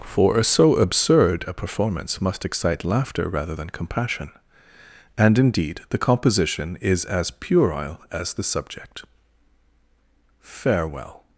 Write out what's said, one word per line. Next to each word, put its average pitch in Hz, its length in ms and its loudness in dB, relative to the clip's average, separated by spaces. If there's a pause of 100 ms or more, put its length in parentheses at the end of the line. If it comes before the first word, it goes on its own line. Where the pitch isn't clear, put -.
For 98 400 2
so 160 340 4
absurd 95 680 2
a 87 80 -8
performance - 640 -4
must 95 240 -2
excite 85 400 -2
laughter 95 440 -2
rather 80 260 -4
than 78 160 -8
compassion; 85 640 -6 (880)
and 110 200 6
indeed 104 520 2
the - 100 -2
composition 95 800 0
is 95 280 0
as 90 260 -2
puerile 82 800 0
as 85 260 -8
the 95 80 -6
subject. - 600 -8 (1400)
Farewell. 80 880 -4 (120)